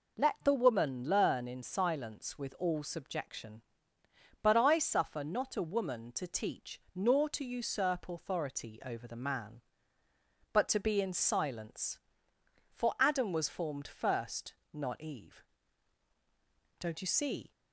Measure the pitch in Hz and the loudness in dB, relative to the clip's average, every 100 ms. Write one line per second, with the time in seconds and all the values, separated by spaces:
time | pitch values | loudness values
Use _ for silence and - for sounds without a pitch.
0 | _ - 285 - 285 277 247 220 147 127 | _ 0 2 4 2 6 6 6 2 0
1 | 127 202 185 131 123 127 120 - 180 156 | 2 4 4 4 -2 -8 -6 0 0 0
2 | 113 104 - - 139 - 175 156 143 147 | -6 -8 -12 -8 -8 -2 -2 0 -4 -8
3 | 135 156 - - 110 110 _ _ _ _ | -6 -8 -6 -12 -12 -16 _ _ _ _
4 | _ _ - _ 214 220 262 320 - 190 | _ _ -20 _ 4 6 6 4 2 0
5 | 156 156 143 208 262 233 165 208 175 117 | 0 -2 -2 -2 -2 -4 -2 -2 -2 -4
6 | 117 - 180 - 202 170 - - _ 180 | -6 -8 -6 -4 -4 -6 -12 -16 _ 0
7 | 214 277 294 - 254 247 226 - 185 180 | 4 4 2 -2 -6 -6 -4 0 0 0
8 | - 175 - 180 143 - 117 110 131 117 | -6 -10 -4 -2 -2 -6 -10 -10 -8 -8
9 | 117 117 139 131 104 113 _ _ _ _ | -8 -6 -4 -4 -8 -16 _ _ _ _
10 | _ _ _ _ _ 214 - 214 220 208 | _ _ _ _ _ 4 4 2 2 2
11 | 190 185 - 202 151 113 107 - - - | 0 0 0 2 0 -2 -10 -8 -8 -10
12 | _ _ _ _ _ _ _ - 233 - | _ _ _ _ _ _ _ 0 0 4
13 | 269 277 220 165 151 - 160 143 143 - | 2 2 0 0 -2 -4 -4 -4 -10 -2
14 | 214 143 117 - - _ _ 151 139 120 | 0 0 -2 -10 -12 _ _ -6 -4 -4
15 | 156 131 82 - _ _ _ _ _ _ | -8 -10 -12 -20 _ _ _ _ _ _
16 | _ _ _ _ _ _ _ _ 175 160 | _ _ _ _ _ _ _ _ -6 -4
17 | 185 - 285 160 - _ _ | -4 -2 -2 -4 -8 _ _